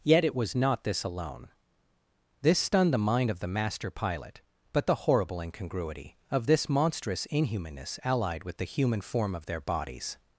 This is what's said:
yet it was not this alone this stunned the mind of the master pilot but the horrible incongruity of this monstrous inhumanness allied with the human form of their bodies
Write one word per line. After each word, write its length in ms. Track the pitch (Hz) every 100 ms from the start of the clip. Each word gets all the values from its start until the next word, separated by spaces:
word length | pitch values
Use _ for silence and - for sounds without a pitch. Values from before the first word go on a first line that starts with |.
yet 220 | 147 165
it 100 | 160
was 200 | 127 110
not 280 | 123 135 120
this 200 | 107 98
alone 460 | 95 90 82 60 60 _ _ _ _ _ _ _ _ _
this 140 | 139 180
stunned 340 | - 190 180
the 60 | 123
mind 320 | 107 120 120
of 100 | 90
the 80 | 90
master 440 | 101 107 - 98
pilot 500 | - 101 82 60 - _ _ _
but 140 | 147 -
the 80 |
horrible 460 | 165 - 123 90 87
incongruity 760 | 82 - 90 92 80 80 - _ _
of 160 | 135 117
this 240 | 156 -
monstrous 560 | 139 160 - - 92 -
inhumanness 760 | 147 147 104 80 71 67 -
allied 440 | 131 127 95 82 -
with 100 | -
the 80 |
human 380 | 90 - 131 107
form 340 | - 120 104 87
of 80 |
their 160 | 78 82
bodies 580 | - 82 69 64 - - _